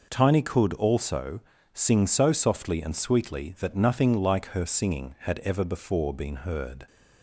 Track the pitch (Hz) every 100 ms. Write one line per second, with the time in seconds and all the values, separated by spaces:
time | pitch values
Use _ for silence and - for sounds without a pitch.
0 | _ - 131 151 - 127 104 90 107 117
1 | - 67 65 92 _ _ _ - - 110
2 | 98 - 143 156 117 - - 82 78 76
3 | - 123 - 71 73 90 92 95 117 123
4 | 127 113 95 95 - 95 85 - 101 73
5 | 65 - - 87 98 95 90 92 - 90
6 | 73 67 71 69 85 80 65 65 - _
7 | _ _